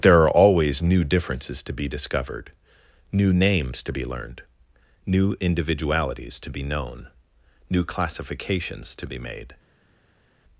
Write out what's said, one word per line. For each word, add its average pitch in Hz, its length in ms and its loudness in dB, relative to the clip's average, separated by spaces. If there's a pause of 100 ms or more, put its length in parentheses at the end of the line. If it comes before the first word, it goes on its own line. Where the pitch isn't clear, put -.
There 87 220 8
are 78 140 4
always 85 440 6
new 87 220 4
differences 71 580 -2
to - 120 -8
be 71 140 -6
discovered, 64 640 -6 (600)
new 98 200 4
names 90 520 0
to - 100 -6
be 65 100 -6
learned, 60 380 -10 (640)
new 95 340 2
individualities 80 1000 -2
to - 100 -10
be 69 140 -8
known, 69 460 -8 (600)
new 90 160 2
classifications - 1080 -6
to - 100 -10
be 64 140 -10
made. 55 340 -12 (1080)